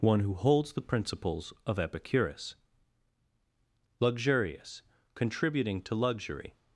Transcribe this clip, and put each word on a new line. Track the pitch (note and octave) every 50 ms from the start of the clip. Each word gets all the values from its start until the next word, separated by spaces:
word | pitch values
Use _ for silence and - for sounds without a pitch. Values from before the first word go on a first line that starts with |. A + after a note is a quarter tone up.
One | - A2 G#2+ G#2+
who | G2+ G2+ F#2+
holds | F2+ - C3+ D3 D3 D3 - -
the | -
principles | - - C3 A#2 G2+ - - - - F2+ E2 E2 - - - _ _
of | - G#2
Epicurus | F#2+ E2+ D#2 - D#2+ - - - C3 A2 D2 C#2 - - - - _ _ _ _ _ _ _ _ _ _ _ _ _ _ _ _ _ _ _ _ _ _ _ _ _ _ _ _ _
Luxurious, | A#2+ B2 A#2+ A#2 A#2 C#3+ C#3 B2+ G#2+ E2 D2 - - - - - _ _ _ _ _ _ _
contributing | - B2 A2+ - - - D#3+ D3+ C#3+ B2 G#2+ G2 F#2 -
to | - A2+
luxury. | A2 A#2+ B2+ A#2+ G#2 - - D2+ C#2 - - - _ _ _ _